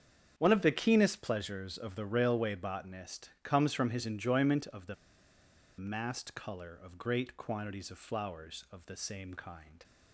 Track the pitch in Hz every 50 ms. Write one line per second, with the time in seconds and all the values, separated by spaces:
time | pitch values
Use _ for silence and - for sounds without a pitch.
0 | _ - _ _ _ _ _ _ 151 185 220 202 175 160 143 - - 226 226 214
1 | 208 185 - - - - 113 107 101 - 101 95 95 95 - - - 107 92 110
2 | 107 98 110 120 123 123 120 113 113 107 101 90 92 98 92 95 - 92 92 92
3 | 90 - - - - - - _ _ - 147 143 147 143 - - 131 117 110 123
4 | 110 113 107 101 95 123 127 131 139 143 143 147 143 - - 104 90 - 101 _
5 | _ _ _ _ _ _ _ _ _ - _ - _ _ _ - 95 101 107 110
6 | 117 123 123 - - - - - - 120 101 90 87 85 82 - 90 92 87 90
7 | - 117 120 123 123 127 - - - - 113 104 104 104 98 98 90 - 92 -
8 | - - 117 107 104 98 87 80 80 78 - - - _ - 92 - - 95 -
9 | - - 107 95 95 92 90 - - 95 85 80 78 76 78 80 - - - _
10 | - _